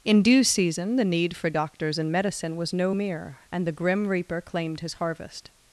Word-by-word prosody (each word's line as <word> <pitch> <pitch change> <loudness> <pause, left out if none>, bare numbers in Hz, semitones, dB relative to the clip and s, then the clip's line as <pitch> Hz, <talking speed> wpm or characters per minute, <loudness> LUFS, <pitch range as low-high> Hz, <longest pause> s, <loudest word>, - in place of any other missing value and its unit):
In 215 -1 +6
due 255 +4 +8
season 185 0 +2
the 250 -3 +3
need 175 -1 0
for 170 - -2
doctors 155 0 -3
and 155 0 -2
medicine 175 -2 -2
was 170 +1 -4
no 180 +1 0
mere, 185 -9 -5
and 175 0 -3
the 170 - -1
grim 185 +6 0
reaper 175 -3 -2
claimed 165 -3 -5
his 165 -1 -7
harvest. 165 -2 -7
175 Hz, 200 wpm, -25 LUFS, 165-195 Hz, -, due